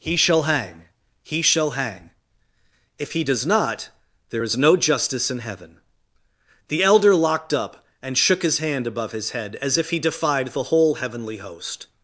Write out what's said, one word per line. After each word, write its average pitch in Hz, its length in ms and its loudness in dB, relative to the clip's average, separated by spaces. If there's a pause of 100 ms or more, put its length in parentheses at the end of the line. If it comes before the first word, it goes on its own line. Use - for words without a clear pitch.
He 165 140 -4
shall 165 280 4
hang. 101 420 -2 (360)
He 160 220 -6
shall 156 280 0
hang. 110 380 -6 (880)
If - 160 -8
he 165 100 -2
does 127 220 -2
not, 151 440 -2 (420)
there 117 120 -4
is 113 140 -4
no 151 220 6
justice 135 520 -2
in 127 100 -6
heaven." 92 420 -12 (880)
The 160 120 -2
Elder 196 320 6
locked 160 380 2
up 113 340 -4 (160)
and 131 160 -4
shook 185 240 2
his 156 180 0
hand 143 280 -2
above 110 240 -6
his 110 200 -6
head 107 240 -8
as 139 200 -2
if 160 140 -2
he 170 100 -2
defied 143 480 0
the 127 160 -4
whole 160 300 4
heavenly 117 420 -6
host. 92 520 -12 (160)